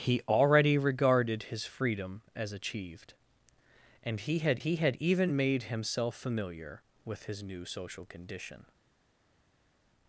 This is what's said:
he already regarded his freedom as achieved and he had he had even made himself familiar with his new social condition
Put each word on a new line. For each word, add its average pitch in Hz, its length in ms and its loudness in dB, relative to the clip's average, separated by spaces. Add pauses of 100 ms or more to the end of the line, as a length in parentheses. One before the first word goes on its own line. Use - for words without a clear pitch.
he 123 260 2
already 143 520 6
regarded 127 640 2
his - 220 -8
freedom 98 560 -4 (140)
as 110 160 -4
achieved 92 640 -10 (920)
and 113 160 -2
he 156 200 -2
had 147 200 2
he 160 200 0
had 151 220 2
even 175 360 2
made 135 280 2
himself 113 520 -2
familiar 87 680 -6 (200)
with 110 200 -8
his 101 180 -8
new 95 240 -10
social 90 400 -10
condition 90 600 -14 (1400)